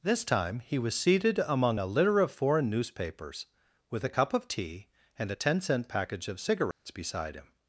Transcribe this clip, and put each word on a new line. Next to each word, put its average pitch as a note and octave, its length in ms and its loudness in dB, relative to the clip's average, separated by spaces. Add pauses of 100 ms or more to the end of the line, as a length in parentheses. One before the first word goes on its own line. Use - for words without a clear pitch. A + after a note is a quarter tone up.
This A3 200 0
time G2+ 380 0
he C#3 180 -2
was A#2 160 -2
seated F#3+ 440 4
among B2+ 400 2
a F#2+ 80 0
litter F#3 340 2
of F3+ 120 2
foreign C#3 380 2
newspapers F2 760 -6 (440)
with A2+ 140 -4
a A2+ 120 -4
cup - 180 2
of B3 160 -2
tea F2+ 400 -6 (300)
and G2+ 140 -4
a G2 40 -4
ten D#3+ 280 0
cent B2 260 0
package G2 400 -4
of F#2+ 140 -8
cigarettes F#3 500 -2
beside D#2+ 440 -8
him. D2 160 -18 (180)